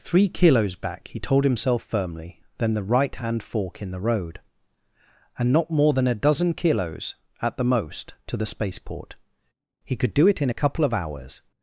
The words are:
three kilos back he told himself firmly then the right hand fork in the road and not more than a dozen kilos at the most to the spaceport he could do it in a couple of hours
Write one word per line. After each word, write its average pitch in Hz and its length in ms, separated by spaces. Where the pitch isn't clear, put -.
three 196 260
kilos 120 460
back - 340
he 127 100
told 135 240
himself 127 400
firmly 87 580
then 113 160
the 107 100
right 127 320
hand 117 280
fork 98 380
in 98 100
the 92 100
road 98 400
and 123 160
not 165 160
more 151 240
than 127 140
a 123 80
dozen 151 380
kilos 95 640
at 117 140
the - 80
most 120 520
to - 80
the 107 100
spaceport - 720
he 127 100
could 113 180
do 151 140
it 202 140
in 135 80
a 123 60
couple 147 320
of 120 80
hours 73 500